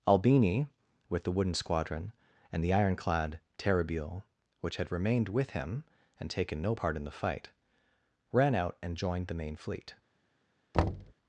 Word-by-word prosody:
Albini, 115 +4 +7 0.4
with 85 0 -2
the - - +1
wooden 95 -1 +2
squadron, 80 +3 -1 0.4
and 80 - -1
the 90 +2 +3
ironclad 85 -5 +2 0.2
"Terribile," 85 -1 0 0.4
which - - -4
had - - -3
remained 105 +5 +2
with 130 +7 0
him, 135 +6 -4 0.4
and - - -7
taken 75 - -2
no 110 +5 +1
part 85 -8 0
in 75 -1 -6
the 70 - -8
fight, - - -4 0.8
ran 130 +2 +6
out 90 -4 -1
and 85 -1 -6
joined 90 0 -2
the 85 - -5
main 75 -2 -6
fleet. - - -8
90 Hz, 150 wpm, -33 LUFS, 80-105 Hz, 0.8 s, Albini